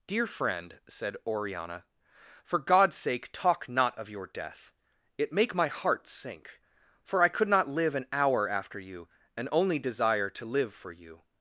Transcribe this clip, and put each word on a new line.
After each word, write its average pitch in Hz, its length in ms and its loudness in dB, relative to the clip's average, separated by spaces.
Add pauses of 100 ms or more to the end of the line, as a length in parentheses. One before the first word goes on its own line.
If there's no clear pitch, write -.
Dear 220 200 -2
friend, 87 600 -4
said 101 280 -6 (100)
Oriana, 92 600 -4 (580)
for - 160 0
God's 180 380 6
sake 123 360 -4
talk - 360 0
not 123 300 0
of 107 120 -10
your 101 180 -8
death! - 460 -12 (440)
it 147 160 -2
make 202 220 0
my 170 120 2
heart - 400 -2
sink, - 540 -12 (420)
for 185 200 2
I 175 60 6
could 202 200 2
not 196 180 4
live 147 280 0
an 131 180 -2
hour 135 360 2
after 101 300 -4
you, 92 300 -12 (260)
and 123 160 -6
only 170 280 2
desire 110 500 0
to - 160 -10
live 117 280 0
for - 180 -14
you. 82 300 -18 (200)